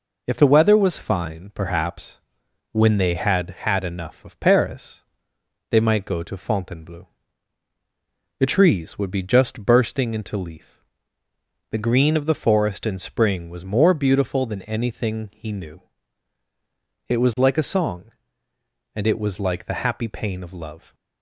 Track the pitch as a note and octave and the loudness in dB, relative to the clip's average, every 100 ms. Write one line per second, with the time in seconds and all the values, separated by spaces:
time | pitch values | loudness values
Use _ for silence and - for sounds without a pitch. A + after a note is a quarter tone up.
0 | _ _ - - C3+ D3 E3 G#3+ G3 - | _ _ -8 2 6 6 6 4 2 -2
1 | - F#2+ E2 D#2+ G2+ - F2+ F2 E2 - | -2 -2 -2 -8 -14 -6 -2 -2 -2 -6
2 | - - _ _ _ _ _ A2 A2 G#2 | -20 -20 _ _ _ _ _ 2 4 4
3 | F#2 E2 G#2+ F#2 F2 - A2 G2 F2+ F2 | 2 0 0 0 -2 -6 -2 -2 -2 -6
4 | D#2+ - - _ F3+ F#3+ G2 - - - | -8 -12 -20 _ 2 4 2 -6 -16 -20
5 | _ _ _ _ _ _ _ A2+ A2+ G#2+ | _ _ _ _ _ _ _ 2 4 0
6 | - F2 E2+ F#2+ - G#2 F2+ E2 D#2+ E2+ | 0 -6 -4 -10 -2 -4 -4 -12 -12 -16
7 | E2+ _ _ _ _ _ _ _ _ _ | -18 _ _ _ _ _ _ _ _ _
8 | _ _ _ _ C3 - F#3+ F#2+ D#2+ - | _ _ _ _ 0 4 4 4 -4 -6
9 | G2 G2 F2+ B2 C3 - G2+ B2 A#2+ - | -4 -4 2 2 2 -4 2 4 4 -2
10 | A#2+ A2 G#2 G#2 F2 D#2+ _ _ _ _ | -2 -4 -4 -6 -6 -10 _ _ _ _
11 | _ _ _ _ _ _ _ A2 A2+ B2 | _ _ _ _ _ _ _ -4 0 2
12 | C#3+ D#3 D3 D#3 - G#2+ G#2 G2+ A2 F#2+ | 2 2 0 0 2 2 2 -2 -6 -4
13 | - - G#2+ F#2 E2+ F2 F#2 G#2+ E3+ D#3+ | -6 0 0 0 -6 -10 -4 2 4 4
14 | C3+ C3+ C3 C3+ B2 G2+ G2+ A2 A#2+ - | 2 2 2 -2 -4 -6 -4 -2 -2 -2
15 | A2+ A2 A2 _ A2 G#2 D#2+ D#2+ _ _ | -4 -4 -8 _ -6 -6 -8 -14 _ _
16 | _ _ _ _ _ _ _ _ _ _ | _ _ _ _ _ _ _ _ _ _
17 | _ A#2 B2 A#2 C3 C3+ - F#3+ D3 F2 | _ 0 0 2 0 2 -2 0 -2 -4
18 | - _ _ _ _ _ _ _ _ G#2 | -12 _ _ _ _ _ _ _ _ -4
19 | G#2 - G#2+ F#2 F#2+ F2+ - - B2 - | -2 0 -4 -2 -4 -4 -6 -4 -4 -4
20 | A2+ - G#2 F#2 F2+ F#2 D#2 D#2+ _ _ | -8 -6 -6 -6 -10 -10 -12 -14 _ _
21 | _ _ | _ _